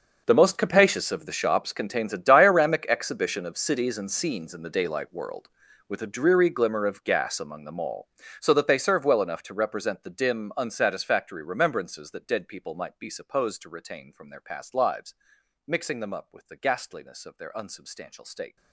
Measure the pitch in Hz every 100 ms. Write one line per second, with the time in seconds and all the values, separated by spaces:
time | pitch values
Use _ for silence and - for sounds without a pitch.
0 | _ _ - 120 185 - - 98 95 92
1 | - 87 78 - 85 92 - - 107 120
2 | 110 98 110 139 196 175 151 160 - 117
3 | - 123 92 101 87 - - 127 123 107
4 | 98 - 175 110 80 85 82 95 87 76
5 | 71 82 58 50 _ _ _ _ _ 101
6 | 107 110 156 180 175 165 113 107 104 98
7 | - 87 64 - 76 76 76 87 76 52
8 | - _ - - - 143 143 135 - 185
9 | 139 117 90 82 - 98 107 107 104 95
10 | 95 87 131 113 104 - 120 - 110 92
11 | - 107 - 85 76 98 165 117 87 -
12 | 76 - - 110 85 98 82 82 82 _
13 | 110 - - 139 117 - 85 82 - 80
14 | 67 _ 73 71 - 73 - 127 117 60
15 | - _ _ _ _ _ - 165 - 123
16 | 104 92 _ - _ - 135 123 - 82
17 | 65 64 - _ 82 110 101 - 71 -
18 | 73 - - - 90 _ _